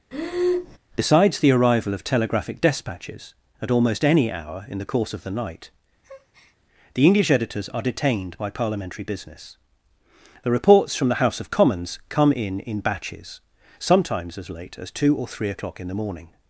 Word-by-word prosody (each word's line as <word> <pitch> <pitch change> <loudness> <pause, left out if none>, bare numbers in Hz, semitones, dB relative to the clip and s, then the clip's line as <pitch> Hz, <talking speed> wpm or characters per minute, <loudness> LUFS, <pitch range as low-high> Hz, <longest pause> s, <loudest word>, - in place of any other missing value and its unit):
Besides 170 +5 +4
the 140 -3 +6
arrival 120 -5 +3
of - - -10
telegraphic 115 -5 -2
despatches - - -3 0.3
at - - -6
almost 120 0 +2
any 145 -6 +4
hour 85 +4 -10
in 100 - -8
the 100 - -6
course 115 -1 -3
of - - -10
the 95 - -9
night, 120 +5 -8 1.2
the 135 +5 +5
English 200 -2 +5
editors 115 -7 0
are 115 - -5
detained 120 - -2
by 105 -1 -6
parliamentary 105 -5 -5
business. - - -11 0.9
The 120 - -1
reports 200 +11 +6
from 135 - 0
the 120 - 0
House - - +1
of - - -11
Commons 90 0 +1
come 150 -1 +4
in 100 -6 -5
in 105 -1 -7
batches - - -6 0.4
sometimes 155 - +1
as 95 - -11
late 90 0 -12
as 90 - -11
two 145 0 +2
or 125 -3 -6
three 105 -3 -5
o'clock 100 - -9
in 90 - -9
the 90 - -7
morning. 90 -6 -7
115 Hz, 165 wpm, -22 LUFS, 95-135 Hz, 1.2 s, the